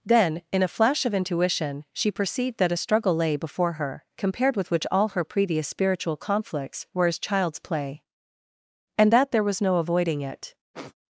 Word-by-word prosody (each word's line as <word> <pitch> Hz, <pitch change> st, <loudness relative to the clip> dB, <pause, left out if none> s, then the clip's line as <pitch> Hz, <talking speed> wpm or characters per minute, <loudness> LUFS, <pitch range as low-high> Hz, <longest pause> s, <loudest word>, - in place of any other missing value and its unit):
Then, 185 Hz, -9 st, +4 dB
in 190 Hz, -1 st, +2 dB
a -, -, +3 dB
flash 240 Hz, -, +2 dB
of 245 Hz, -, 0 dB
intuition, 175 Hz, -6 st, -1 dB
she 210 Hz, -, 0 dB
perceived 230 Hz, +5 st, -2 dB
that 180 Hz, -2 st, +2 dB
a 175 Hz, -, 0 dB
struggle 215 Hz, 0 st, +2 dB
lay 160 Hz, -2 st, +1 dB
before 170 Hz, +3 st, -2 dB
her, 145 Hz, -4 st, -6 dB
compared 245 Hz, +7 st, 0 dB
with 190 Hz, -2 st, -2 dB
which 165 Hz, -2 st, 0 dB
all 205 Hz, +3 st, +2 dB
her 175 Hz, -3 st, -1 dB
previous 165 Hz, -4 st, -1 dB
spiritual 185 Hz, -4 st, -1 dB
conflicts 200 Hz, -8 st, -4 dB
were 180 Hz, -1 st, +3 dB
as 170 Hz, -, 0 dB
child's 190 Hz, -6 st, -1 dB
play; 145 Hz, -3 st, -6 dB, 0.9 s
and 215 Hz, 0 st, +7 dB
that 260 Hz, +4 st, +5 dB
there 220 Hz, -2 st, +4 dB
was 200 Hz, -1 st, -1 dB
no 185 Hz, -3 st, +3 dB
avoiding 170 Hz, -2 st, 0 dB
it. 135 Hz, -1 st, -9 dB
180 Hz, 180 wpm, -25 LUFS, 160-205 Hz, 0.9 s, and